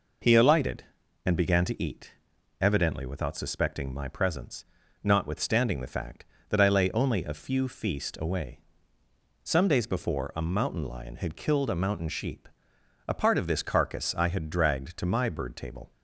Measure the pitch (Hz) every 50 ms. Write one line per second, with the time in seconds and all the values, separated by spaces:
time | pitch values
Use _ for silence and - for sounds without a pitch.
0 | _ _ _ _ - 120 117 117 117 139 160 165 123 64 - - - _ _ _
1 | _ _ _ _ _ 92 87 82 85 80 90 87 87 87 - - 92 76 - -
2 | - - - _ _ _ _ _ _ _ _ _ 92 104 104 98 87 80 82 71
3 | 67 65 69 - 78 71 - - 78 73 - - 82 76 - 73 69 67 65 71
4 | 69 67 - - 95 92 82 65 58 - - - - _ _ _ _ _ _ _
5 | - 101 104 101 - - 76 - - - 110 117 127 113 85 65 64 62 - 64
6 | 57 60 - _ - _ _ _ _ _ - 98 101 98 101 98 92 92 - 113
7 | 135 135 117 92 - - 76 - - - 131 131 135 123 - - - 104 76 71
8 | - - - - 80 80 92 90 73 64 60 - _ _ _ _ _ _ _ _
9 | _ _ _ _ _ _ _ _ _ - - 214 190 196 151 123 110 - - 85
10 | - 87 76 69 65 - - 80 82 85 90 101 123 139 - 85 73 62 58 58
11 | 58 58 57 - 95 82 - - - - 151 143 139 120 95 85 92 98 104 80
12 | 82 78 - - - 87 - - _ - - _ _ _ _ _ _ _ _ _
13 | _ - - - - 220 220 147 92 80 80 - - - - 87 73 - - -
14 | - - - 90 85 87 87 98 80 78 80 87 82 78 69 67 67 - - -
15 | - 90 104 120 127 117 80 80 67 60 - - - 62 60 60 57 - _ _